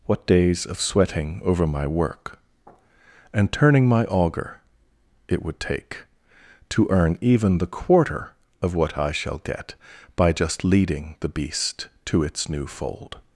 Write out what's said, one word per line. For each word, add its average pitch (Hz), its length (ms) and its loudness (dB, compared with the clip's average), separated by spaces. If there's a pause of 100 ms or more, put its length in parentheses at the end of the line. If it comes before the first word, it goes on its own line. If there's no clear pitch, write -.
What - 220 -2
days 90 380 4
of - 140 -10
sweating 87 640 -2
over 90 200 2
my 71 220 -4
work, 80 520 -4 (920)
and 101 180 2
turning 143 360 4
my 117 180 4
auger, - 540 -2 (680)
it - 140 -2
would - 180 -8
take, - 460 -8 (640)
to - 200 2
earn 87 320 4
even 107 380 4
the 90 80 -2
quarter - 640 0 (300)
of 90 140 -2
what 80 220 0
I 73 140 -2
shall - 260 -6
get - 380 -10 (400)
by 85 180 4
just - 300 -2
leading 82 580 0
the 80 80 -4
beast - 580 -6 (180)
to 85 180 0
its - 260 -6
new 73 180 -6
fold - 540 -12 (140)